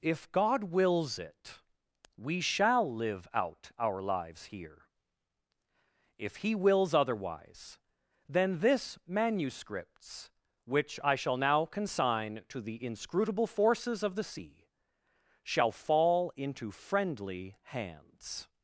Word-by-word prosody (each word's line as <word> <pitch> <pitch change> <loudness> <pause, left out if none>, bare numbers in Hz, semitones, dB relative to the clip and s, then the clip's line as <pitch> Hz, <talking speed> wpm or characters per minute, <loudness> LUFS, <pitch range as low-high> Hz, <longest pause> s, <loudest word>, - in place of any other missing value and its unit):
If 160 0 -2
God 210 +5 +3
wills 175 - +2
it, - - -14 0.6
we 160 +11 -3
shall 215 - +4
live 110 -6 -4
out - - -3
our 95 - -1
lives 90 -4 -4
here. 85 -7 -14 1.3
If 105 - -8
He 220 +2 0
wills 190 -3 +4
otherwise, 125 -10 -1 0.5
then 180 +3 +2
this 250 - +3
manuscripts 195 - -4 0.3
which 145 +3 0
I 140 -1 +5
shall 125 -1 -1
now 145 +4 +4
consign 115 - -1
to 130 - -8
the 115 +3 -9
inscrutable 200 - -1
forces 225 +1 +2
of 205 -2 -1
the 220 - -2
sea 75 - -13 0.7
shall - - +2
fall 170 +3 +3
into 135 -5 -6
friendly 100 - -4
hands. 95 - -9
150 Hz, 115 wpm, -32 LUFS, -, 1.3 s, I